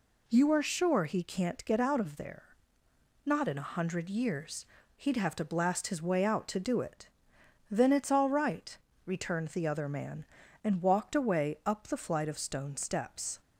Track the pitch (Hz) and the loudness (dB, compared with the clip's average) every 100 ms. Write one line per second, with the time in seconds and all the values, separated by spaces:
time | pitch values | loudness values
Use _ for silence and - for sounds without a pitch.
0 | _ _ _ 233 294 302 277 - 359 254 | _ _ _ 6 6 4 2 2 4 4
1 | 156 185 170 - 175 - - 220 247 285 | 2 -2 -4 -2 -2 -4 0 2 2 0
2 | 170 147 - - - _ _ _ _ _ | -2 -6 -12 -14 -20 _ _ _ _ _
3 | _ _ - 294 247 139 143 - 170 170 | _ _ -2 0 0 -4 -6 -4 -2 -2
4 | 170 202 254 143 - - - - _ _ | -4 -2 -2 -4 -8 -14 -14 -20 _ _
5 | - 247 180 - 156 165 175 175 - 170 | -2 0 -2 -2 -4 0 0 -2 -6 -4
6 | 170 185 202 208 - 190 190 226 - - | 0 2 2 0 -2 -6 -2 -2 -2 -10
7 | - _ _ _ - _ _ 208 254 277 | -20 _ _ _ -20 _ _ 4 6 4
8 | - 277 277 285 294 - - - _ _ | 4 2 4 2 0 -4 -12 -20 _ _
9 | - 185 - 165 160 185 160 151 143 143 | -8 -6 -2 -4 -2 -2 -2 -2 -4 -6
10 | 135 151 - - - - 220 190 185 196 | -6 -10 -14 -20 -20 -6 -2 2 4 4
11 | - 294 247 165 147 156 - 214 - 294 | 4 0 2 2 0 -2 -4 -4 -4 -6
12 | - 160 156 151 - 139 139 139 - 170 | -2 -2 -2 -6 -6 -6 -6 -6 -2 -2
13 | - - - - _ | -4 -8 -8 -8 _